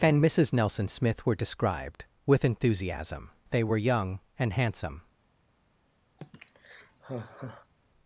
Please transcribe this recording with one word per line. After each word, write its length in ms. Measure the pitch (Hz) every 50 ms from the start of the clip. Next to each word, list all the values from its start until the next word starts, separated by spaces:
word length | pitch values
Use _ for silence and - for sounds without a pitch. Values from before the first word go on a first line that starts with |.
| -
and 160 | 160 151 147
Missus 320 | 151 156 - - 151 -
Nelson 360 | - 123 110 101 - - 101
Smith 400 | 98 - - 123 117 110 - -
were 80 | 127 110
described 680 | - 113 - - - 123 101 87 71 67 69 - - - _ _ _ _
with 180 | - 139 131 -
enthusiasm. 840 | 131 113 - - 120 107 90 95 90 82 67 82 - 80 73 - - _ _ _ _
They 140 | - 120 113
were 140 | 107 113
young 420 | 110 104 127 123 113 95 92 95 95 _ _ _
and 160 | - 131 113 87
handsome. 480 | 135 127 113 - - - 80 71 82 - _ _ _ _ _ _ _ _ _ _ _ _ _ _ _ _ _ _ _ _ _ _ _ - - - - - - _ - - - - - - _ _ _ - - 127 120 120 - - - 135 113 - - - _ _ _ _ _ _ _ _